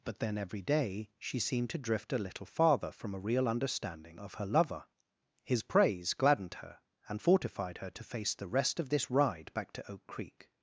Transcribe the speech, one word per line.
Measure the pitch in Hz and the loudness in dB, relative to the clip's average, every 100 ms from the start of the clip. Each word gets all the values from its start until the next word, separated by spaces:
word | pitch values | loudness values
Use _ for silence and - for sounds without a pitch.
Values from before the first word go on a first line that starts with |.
But | - 107 | -8 -4
then | 110 104 | -2 -2
every | 98 104 | -4 -4
day | 92 151 117 98 107 _ | 0 2 2 -2 -8 _
she | - 123 | -6 -2
seemed | - 123 120 | 0 0 0
to | 151 | -4
drift | 113 110 - | 0 0 0
a | 123 | -4
little | 95 - | -4 -8
farther | 95 - 160 127 80 | -8 2 4 4 0
from | - 110 | -6 -6
a | 95 | -4
real | 98 123 127 | 0 2 2
understanding | 117 135 - 95 80 78 82 | 0 -2 -2 -6 -8 -14 -12
of | 101 | -12
her | - | -6
lover. | 98 131 165 78 - _ _ _ _ _ | 2 4 2 -2 -10 _ _ _ _ _
His | - 123 | -2 -2
praise | - 196 170 90 87 | 4 4 4 2 -4
gladdened | - 135 127 90 | 2 4 4 0
her, | - - - _ _ - | -10 -14 -18 _ _ -8
and | 101 | 0
fortified | - 185 107 - 90 87 | 4 4 4 -4 -6 -6
her | 95 | -10
to | - | -10
face | - 117 107 | -8 -4 -4
the | - 95 | -4 0
rest | 123 135 - | 0 0 -2
of | 135 | -2
this | 143 - | -2 2
ride | 127 139 82 78 | 2 2 0 -8
back | - 101 | -8 -6
to | - - | -10 -10
Oak | 98 - | -12 -10
Creek. | - 92 _ - _ | -10 -10 _ -20 _